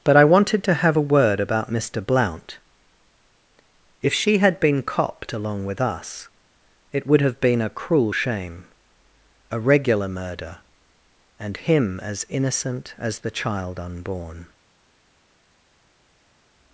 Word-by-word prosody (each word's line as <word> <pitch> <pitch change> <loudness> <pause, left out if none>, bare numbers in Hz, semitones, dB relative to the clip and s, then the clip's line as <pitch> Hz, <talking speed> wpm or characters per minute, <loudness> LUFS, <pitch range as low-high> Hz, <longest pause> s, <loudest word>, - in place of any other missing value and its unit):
But 145 -2 +6
I 145 - +11
wanted 195 +6 +5
to 190 - +3
have 160 0 +3
a 145 -2 +1
word 115 -9 +4
about 110 +2 -2
Mister 115 0 -3
Blount. 110 -6 -1 1.4
If 140 - +1
she 210 -1 +3
had 195 -2 +4
been 145 -6 +2
copped - - -4
along 105 -3 -5
with 100 -1 -7
us, - - -5 0.6
it 140 -2 -4
would 150 +1 +5
have 135 -2 0
been 120 -2 +3
a 110 -2 -2
cruel 130 - 0
shame, 90 -7 -4 0.8
a 115 - -4
regular 120 -5 +3
murder, 95 -1 -9 0.8
and 100 -3 -8
him 125 - +1
as 105 -1 -6
innocent 130 -1 -3
as 115 -1 -5
the 115 - -7
child 95 -6 -5
unborn. 85 -1 -10
115 Hz, 130 wpm, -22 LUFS, 100-140 Hz, 1.4 s, I